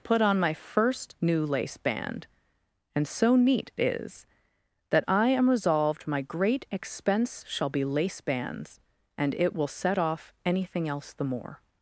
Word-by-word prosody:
Put 230 -1 +3
on 200 -2 +5
my 170 -3 +2
first 225 +10 -1
new 165 -2 +2
lace 140 -3 -2
band; - - -4 0.7
and 145 0 +1
so 230 - +4
neat 255 +1 +4
is, 485 -1 -2 0.6
that - - +4
I 205 +6 +4
am 255 -1 +5
resolved 160 -11 +2
my 145 -2 -1
great 195 - 0
expense 200 +4 -2
shall - - -2
be 140 0 -1
lace 150 +7 -1
bands, 130 -5 -5 0.4
and 145 -1 0
it 175 0 +1
will 150 -3 -1
set 185 +7 -1
off 160 -2 -2
anything 180 -2 -1
else 145 -1 -6
the - - -5
more." 125 -5 -6
175 Hz, 155 wpm, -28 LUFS, 145-215 Hz, 0.7 s, on